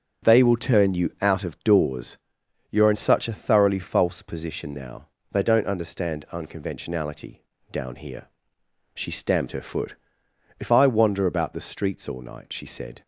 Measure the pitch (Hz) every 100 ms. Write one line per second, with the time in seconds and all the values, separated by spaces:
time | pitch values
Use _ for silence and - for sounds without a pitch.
0 | _ _ - 120 123 120 - 110 98 90
1 | 87 _ 101 95 92 - - 101 73 64
2 | 60 - _ _ _ _ _ 107 107 104
3 | - 123 - 107 - 110 101 95 - 104
4 | 90 - - 80 82 - 76 71 64 57
5 | - _ _ 101 98 113 92 95 82 -
6 | 87 78 - 85 80 - 78 69 - 85
7 | 76 71 57 57 _ _ _ 78 64 62
8 | 73 60 - _ _ _ _ _ _ -
9 | - - - 90 67 69 - 76 52 -
10 | _ _ _ _ _ _ - 120 139 113
11 | 110 98 92 85 80 82 - - 98 -
12 | - 64 60 55 - - - - 60 60